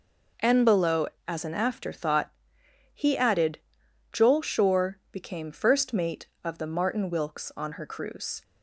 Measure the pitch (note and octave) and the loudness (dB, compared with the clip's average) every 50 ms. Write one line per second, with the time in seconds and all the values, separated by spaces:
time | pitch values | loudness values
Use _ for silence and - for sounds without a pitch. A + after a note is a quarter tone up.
0 | _ _ _ _ _ _ _ - - A#3 B3 B3 A#3+ A3+ G#3 F#3+ F3+ E3 E3 D#3+ | _ _ _ _ _ _ _ -2 2 4 4 6 6 6 4 4 4 2 2 0
1 | D3+ - _ _ _ - F3 D#3+ - D#3+ D#3+ E3+ - F#3+ F#3+ - - - D#3+ - | 0 -4 _ _ _ -6 -6 -4 -4 -6 -4 -2 -2 -2 -4 -4 -8 -10 -8 -4
2 | - D#3 D3+ D3+ - - _ _ _ _ _ _ _ _ _ _ _ _ _ - | -2 2 2 2 0 -2 _ _ _ _ _ _ _ _ _ _ _ _ _ -2
3 | - C#4+ C#4+ - B3+ A#3+ G3+ E3+ E3 D#3+ D3+ _ _ _ _ _ _ _ _ _ | 0 0 2 2 2 2 2 2 0 0 -2 _ _ _ _ _ _ _ _ _
4 | _ _ - - A3 A#3+ C#4+ D#4 D4+ - - - G3+ F#3+ F#3 F#3 F3+ F#3 G3 _ | _ _ 2 4 4 6 6 4 0 -2 0 2 2 2 2 2 0 -2 -6 _
5 | _ _ - F#3+ - - F#3 E3 D#3 D#3 D3+ - - A3 C#4 C4+ - - - F#3+ | _ _ -14 -14 -12 -10 -10 -8 -8 -10 -8 0 2 2 2 2 0 -2 -2 -2
6 | E3+ E3+ D#3+ - - _ _ _ - E3+ E3 - D#3+ D#3 D#3+ E3+ F3+ F#3+ - G#3+ | 0 -2 -4 -6 -12 _ _ _ -8 -8 -6 -6 -6 -4 -2 -2 -2 -2 -2 -4
7 | G3 F3 E3+ E3 D3+ D3 _ - - - - - D#3 D3+ D#3 - - - - - | -4 -2 -2 -2 -2 -4 _ -12 -14 -12 -8 -8 -8 -8 -8 -10 -12 -12 -8 -8
8 | - - - F#3 - - - - _ _ _ _ | -8 -8 -8 -10 -10 -10 -10 -12 _ _ _ _